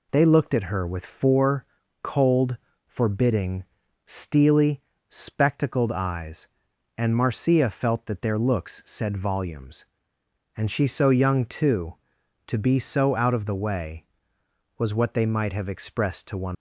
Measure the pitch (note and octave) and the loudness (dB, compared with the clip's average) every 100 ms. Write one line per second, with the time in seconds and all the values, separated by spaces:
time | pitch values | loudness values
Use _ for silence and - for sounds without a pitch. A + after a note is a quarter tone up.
0 | _ C#3+ D#3+ D#3 - A#2+ F2+ G2 F2 F2+ | _ 4 6 6 4 -2 0 -2 -2 -4
1 | - - C3+ C3+ C3+ C#3 _ _ _ _ | -8 0 2 4 4 0 _ _ _ _
2 | - C#3+ C3 B2+ B2+ B2 _ _ _ - | -4 2 4 4 0 -4 _ _ _ -2
3 | A2+ G2 B2 A2 F#2 F#2 - _ _ _ | -2 2 2 2 -2 -6 -10 _ _ _
4 | - - - D3 D3 D3+ D3 C#3+ _ _ | -10 -8 0 4 4 4 2 -2 _ _
5 | _ - - - C#3 - C#3 B2+ A#2 F2+ | _ -10 -10 0 0 0 -4 0 -2 -2
6 | F#2 E2+ D#2+ D#2 - _ _ _ _ - | -4 -4 -8 -12 -18 _ _ _ _ -4
7 | A2+ A#2 B2+ - - E3+ A#2+ - A#2+ A2+ | 0 2 0 0 2 4 2 0 -2 -2
8 | - G2+ A2 G#2+ B2 G#2+ - - - - | -4 -4 -2 0 2 0 -2 -14 -10 -6
9 | G#2+ G2+ G2 F#2+ F#2 D2+ C2+ - - _ | -4 -2 -2 -2 -4 -8 -14 -18 -20 _
10 | _ _ _ _ _ - G#2+ - C#3 - | _ _ _ _ _ -4 -4 0 -2 2
11 | C#3 B2+ C3 C3+ A#2 - D3+ G#2+ E2 - | 2 4 2 2 -2 -2 0 0 -4 -12
12 | _ _ _ _ - A2+ A#2+ C3 - C#3+ | _ _ _ _ -6 -2 2 0 0 0
13 | C#3 A2+ B2 A#2+ G#2 G2 G#2 F#2+ D#2+ D#2+ | 0 2 0 0 -2 -4 -2 -4 -6 -12
14 | _ _ _ _ _ _ _ _ A2+ G#2 | _ _ _ _ _ _ _ _ -4 0
15 | A#2 A#2+ A2+ A2 G#2+ G2 F#2+ F#2+ - - | -2 0 0 0 -2 -4 -6 -8 -8 -2
16 | G2+ - - G2 F#2 F2+ | -2 -4 -8 -6 -6 -6